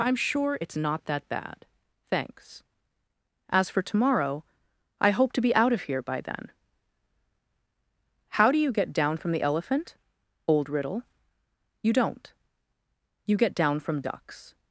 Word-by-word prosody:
"I'm 250 +2 +3
sure 285 +2 0
it's 165 - -8
not 155 +1 -2
that 145 -1 -4
bad. - - -8 0.4
Thanks. - - -5 0.9
As 190 0 +3
for 190 - 0
tomorrow, 195 - +1 0.6
I 205 - +6
hope 255 +4 +3
to 250 - +1
be 240 0 +3
out 230 +3 +5
of 230 - +1
here 130 -2 -3
by 130 +1 -5
then." - - -9 1.8
"How 215 +4 +6
do 305 - +2
you 300 -3 +2
get 210 -3 -1
down 155 -1 +1
from 170 +1 -4
the 160 - -1
elephant? 175 - -1 0.5
Old 150 -3 +3
riddle. 150 - -3 0.8
You 225 0 +3
don't; 255 +2 -1 0.9
you 210 -1 +3
get 220 -1 +2
down 150 -3 +1
from 150 -2 -4
ducks. - - -10
190 Hz, 145 wpm, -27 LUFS, 150-240 Hz, 1.8 s, I